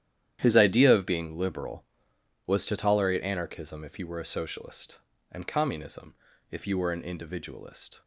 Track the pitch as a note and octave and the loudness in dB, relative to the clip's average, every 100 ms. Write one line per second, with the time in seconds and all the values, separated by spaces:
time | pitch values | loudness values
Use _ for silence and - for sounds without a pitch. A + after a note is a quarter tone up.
0 | _ _ _ _ B2 A2 G#2 G#2+ C3 A2 | _ _ _ _ 6 8 6 6 8 6
1 | F2+ E2+ D#2+ D#2+ F#2 D2 C2 - _ _ | 4 -2 -2 -2 -4 -4 -8 -10 _ _
2 | _ _ _ _ - G2 - G2+ G#2 G#2 | _ _ _ _ 0 0 0 0 4 4
3 | F#2+ F#2 F#2+ F#2+ E2+ - D#2 D2+ D2+ - | 4 0 -2 -4 -4 -8 -8 -8 -10 -8
4 | E2+ E2+ E2 - D#2+ - - - - - | -8 -4 -2 -2 -4 -8 -10 -10 -10 -12
5 | _ _ _ F2 F2 D3+ D#3 D#2+ D#2 - | _ _ _ -10 -4 -2 0 -2 -8 -12
6 | D#2 _ _ _ _ F2+ - F#2+ F2 E2+ | -16 _ _ _ _ -8 -2 0 0 -2
7 | D2+ F2 E2 F2+ - G1+ - - - - | -6 -8 -6 -8 -8 -12 -14 -12 -14 -14